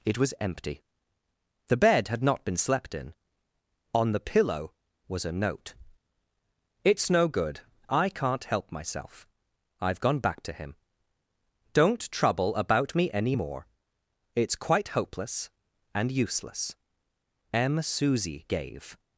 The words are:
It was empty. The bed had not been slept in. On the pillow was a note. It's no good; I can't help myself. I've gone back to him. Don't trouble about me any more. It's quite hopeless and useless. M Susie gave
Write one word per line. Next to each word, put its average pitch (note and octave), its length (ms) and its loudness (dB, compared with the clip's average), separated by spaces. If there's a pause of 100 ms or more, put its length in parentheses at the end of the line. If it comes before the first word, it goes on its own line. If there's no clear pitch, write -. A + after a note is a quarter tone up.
It A2 120 0
was C3+ 220 2
empty. E2 420 -6 (840)
The A#2+ 100 2
bed D#3+ 300 4
had A#2 160 -2
not C3+ 200 2
been F2+ 140 -2
slept - 380 -2
in. C2+ 180 -10 (800)
On A2+ 200 4
the G#2 60 2
pillow F#2 540 0 (340)
was F#2 180 -4
a E2 60 -2
note. F#2+ 440 -2 (1080)
It's - 260 2
no E3+ 180 6
good; D#2+ 340 -2 (260)
I E3 220 2
can't C3 360 -2
help - 260 -2
myself. - 560 -10 (520)
I've F#2 200 0
gone C#3 200 2
back G2 240 -2
to D#2+ 100 -8
him. C#2+ 220 -10 (1000)
Don't F#3 380 4
trouble G2 440 2
about A2 400 0
me F3 160 2
any A2 240 0
more. D2 340 -4 (680)
It's A#2 200 2
quite F#3+ 340 0
hopeless - 640 -6 (420)
and A2+ 180 0
useless. - 640 -4 (800)
M C#3 300 2
Susie A2 640 0
gave C2+ 520 -6 (180)